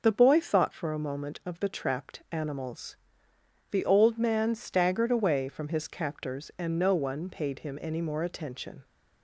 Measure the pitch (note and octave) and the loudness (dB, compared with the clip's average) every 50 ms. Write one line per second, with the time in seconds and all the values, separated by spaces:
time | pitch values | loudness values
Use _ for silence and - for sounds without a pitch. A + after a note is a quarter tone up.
0 | - A3+ G#3 - B3 C4 C#4+ E4 D#4+ - - F#3+ D3 - - - - D#3 D#3 D#3 | 4 2 6 8 8 8 8 4 4 4 4 4 4 4 0 -6 -4 -4 -2 -2
1 | D3+ D3 C#3+ C#3+ C#3+ C#3+ - - _ F3+ E3+ - - F#3 - - - D3+ C3 B2+ | -2 -4 -4 -4 -6 -8 -8 -8 _ -10 -4 -4 -4 -4 -4 -2 -2 -2 -2 -2
2 | - - - - - _ - D#3+ D#3 D3+ C#3+ C#3 C3 B2+ A2+ - - - - _ | -6 -12 -20 -20 -12 _ -4 -4 -2 -2 -4 -4 -6 -6 -8 -10 -14 -16 -16 _
3 | _ _ _ _ _ _ _ _ _ _ _ _ _ _ - G3 - - G3 G3+ | _ _ _ _ _ _ _ _ _ _ _ _ _ _ -2 0 4 4 6 6
4 | G#3+ A#3 A3+ A3+ A3+ A3+ A3 G#3+ A3 A3+ A#3 A3 - - - F#3 F3 F3+ F#3 G#3+ | 6 4 4 2 0 0 2 2 0 0 -2 -4 -8 -2 2 2 2 2 2 0
5 | A3+ A3+ B3 A#3 G#3+ F3+ D3 C3+ C3 C3+ - - D3+ C#3 D#3 D#3+ - - - - | 0 2 2 2 2 2 2 2 0 -4 -6 -6 -6 -2 -2 -4 -4 -6 -8 -6
6 | F3 C#3+ - - - C3+ C3 C#3 - - _ - F3 E3 E3 E3 F3+ G3 F#3+ E3 | -6 -6 -6 -6 -8 -6 -6 -6 -10 -12 _ -6 -4 -2 0 2 2 2 2 2
7 | C3+ C3+ C3+ D3 E3+ F#3 - - D#3 C#3+ C3+ - - D3 C3+ - - D#3+ D#3 E3 | 0 -2 -2 -4 -6 -8 -6 -4 -4 -4 -4 -4 -8 -8 -8 -6 -6 -4 -4 -2
8 | E3+ D#3+ D3+ D3+ E3+ F3 - - E3+ C3+ B2+ - - - - - C3 _ _ _ | -2 -2 -2 -2 -4 -4 -6 -8 -8 -8 -8 -10 -12 -12 -14 -16 -18 _ _ _
9 | _ _ _ _ | _ _ _ _